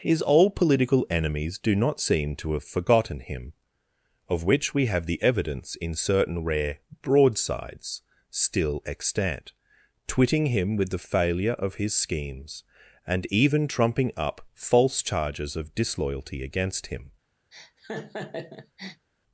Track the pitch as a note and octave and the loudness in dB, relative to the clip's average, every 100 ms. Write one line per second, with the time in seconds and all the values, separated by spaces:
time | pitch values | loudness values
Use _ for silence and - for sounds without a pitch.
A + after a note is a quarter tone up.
0 | - D#3+ - D3+ G3 - E3 C3+ B2+ C3 | 2 0 6 6 6 4 4 4 4 4
1 | - E2+ D#2 D2+ D#2 F2+ A2 G2+ B2+ - | 4 0 0 0 -4 -2 0 2 2 0
2 | - E2+ D2 D2 D#2 D2+ - F#2 F2+ A2+ | 0 0 0 -4 -4 -4 -2 -4 4 4
3 | - C#2 - C2 B1+ - _ _ _ _ | 4 -8 -8 -10 -10 -18 _ _ _ _
4 | _ _ _ F2 E2 C#3 - C#3+ B2 F2+ | _ _ _ -2 2 2 2 -2 0 0
5 | E2 F2 A#2 A#2 D#2+ C#2 - - E2 D#2+ | 0 2 2 2 -2 -6 -8 -8 -6 -4
6 | - G2 - E2+ D#2+ D#2 D2 C#2+ _ - | 2 2 2 0 -2 0 -2 -6 _ -12
7 | - C#3 C#3 G#2+ - C2 - - - - | 2 6 6 4 -4 -6 -8 -14 -14 -14
8 | _ _ _ - - G2 D#2 C#2+ - C#2+ | _ _ _ -6 -2 0 0 -2 -6 -6
9 | - - F#2+ C#2 - _ _ _ _ _ | -4 -2 -2 -4 -12 _ _ _ _ _
10 | - - B2 D#3 D3+ A#2 F2+ G#2+ F#2 F2+ | -4 2 4 4 2 0 0 0 0 -2
11 | - F#2+ F2 F2 G#2 B2 G2 - G#2 - | -2 0 0 0 -2 -2 -6 -4 -4 -4
12 | - E2 C#2+ C2 C#2+ - _ _ - _ | -4 -6 -6 -12 -14 -18 _ _ -20 _
13 | - F#2 F2+ G2+ C#3 D3+ D3+ - A#2 A#2 | -4 -4 0 2 2 2 -2 0 0 0
14 | C3 - D2+ - - _ - A#2+ C3+ - | -4 -2 -6 -6 -20 _ 2 4 4 -2
15 | - F2+ D2+ D2+ D2 D#2+ D2+ - A2+ - | -4 -2 -2 -4 -6 -6 -8 -4 -4 -2
16 | C#2+ C#2 - C#2+ C2+ F#2 F#2+ - - C2+ | -4 -4 -8 -10 -6 -4 -4 -4 -10 -12
17 | C#2 _ _ _ _ - - _ - A3 | -12 _ _ _ _ -20 -20 _ -12 -10
18 | G#3+ A3 - - - - - _ F#3+ - | -10 -12 -10 -12 -12 -18 -20 _ -16 -18
19 | _ _ _ | _ _ _